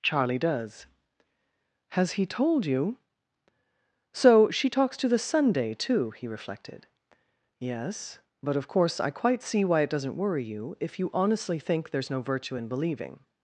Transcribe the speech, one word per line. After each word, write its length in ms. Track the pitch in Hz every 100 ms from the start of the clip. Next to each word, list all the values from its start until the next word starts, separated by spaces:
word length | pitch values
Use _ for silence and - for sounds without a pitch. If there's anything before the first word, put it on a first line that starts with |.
"Charlie 360 | - 151 123 123
does." 480 | 165 135 113 - - _ _ _ _ _ _ _ _ _ _
"Has 240 | - 180
he 120 | -
told 400 | 190 - 302 311
you?" 320 | 160 131 170 254 _ _ _ _ _ _ _ _ _ _ _
("So 380 | - 254 226 220
she 180 | - 262
talks 300 | 269 262 -
to 100 | 254
the 120 | 233
Sunday 560 | - 311 277 143 113
too!" 340 | 110 - 233 113
he 180 | - 120
reflected.) 600 | 107 - 98 - - - _ _ _ _ _ _ _
"Yes; 580 | 127 120 127 214 - - _ _
but 160 | 139 143
of 100 | 135
course 320 | 190 170 -
I 120 | 143
quite 320 | - 240 247
see 200 | - 214
why 180 | 190 160
it 100 | 143
doesn't 260 | 151 135 -
worry 260 | 202 156
you 320 | 113 107 120 190
if 180 | 160 -
you 140 | 185
honestly 460 | - 196 220 - 165
think 320 | - 160 160
there's 180 | 139 131
no 140 | 135
virtue 320 | 123 131 -
in 120 | 127 113
believing." 540 | 127 170 135 69 - _ _